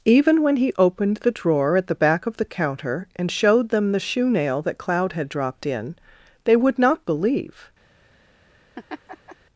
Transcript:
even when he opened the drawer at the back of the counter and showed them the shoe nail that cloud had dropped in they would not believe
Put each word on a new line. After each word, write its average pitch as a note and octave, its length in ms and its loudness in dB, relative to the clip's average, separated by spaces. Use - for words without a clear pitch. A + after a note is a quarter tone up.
even C#4+ 360 6
when C#4+ 160 2
he B3+ 220 0
opened G3+ 380 2
the - 120 0
drawer D#3+ 480 0
at F#3 80 -2
the F3 80 -6
back D#3 320 2
of A3+ 120 -6
the G#3+ 80 -4
counter C#3+ 600 -6
and F3+ 140 -4
showed A3 400 2
them G#3 220 0
the G3 80 0
shoe B3 320 -2
nail D3 320 0
that - 160 -6
cloud F3+ 340 -2
had D#3 160 -6
dropped C3+ 380 -6
in B2+ 280 -6
they A3+ 100 4
would B3+ 240 2
not C4 260 2
believe F3+ 640 -4